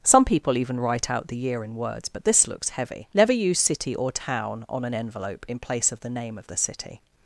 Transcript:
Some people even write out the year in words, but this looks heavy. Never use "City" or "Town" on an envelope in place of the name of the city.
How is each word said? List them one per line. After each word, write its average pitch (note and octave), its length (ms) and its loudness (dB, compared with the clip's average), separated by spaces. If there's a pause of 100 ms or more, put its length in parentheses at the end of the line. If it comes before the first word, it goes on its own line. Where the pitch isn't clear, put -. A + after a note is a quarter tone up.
Some C4 220 8
people D3 320 2
even B2 220 0
write A#2+ 300 0
out B2 180 -2
the A#2 80 -8
year B2 280 -4
in A2 120 -10
words, A2+ 340 -6
but - 160 -12
this - 220 6
looks - 220 -6
heavy. - 440 -8
Never A3 180 6
use G3+ 280 2
"City" - 360 0
or B2+ 160 -2
"Town" A2 560 -6
on B2+ 160 -4
an B2 100 -4
envelope G#2+ 540 -6
in A#2+ 120 -6
place - 320 -2
of A2+ 100 -12
the A#2+ 80 -8
name A#2 280 -6
of F#2+ 100 -16
the F2+ 100 -8
city. - 440 -6 (240)